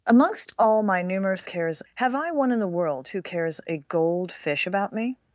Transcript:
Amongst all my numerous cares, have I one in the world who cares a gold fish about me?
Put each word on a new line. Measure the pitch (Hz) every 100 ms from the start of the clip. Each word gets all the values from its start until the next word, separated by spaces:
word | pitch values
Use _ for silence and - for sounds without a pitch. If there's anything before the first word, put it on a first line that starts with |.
| -
Amongst | 240 330 427 - -
all | 220 220
my | 208 185
numerous | 180 190 190 185
cares, | - 175 165 160 -
have | - 247
I | 269 330
one | 302 254
in | 233
the | 196
world | 175 165 135 135
who | 196
cares | - 175 165 160 -
a | 160 143
gold | 170 165 175 185
fish | - 160 143 185
about | 196 202
me? | 220 240 262 _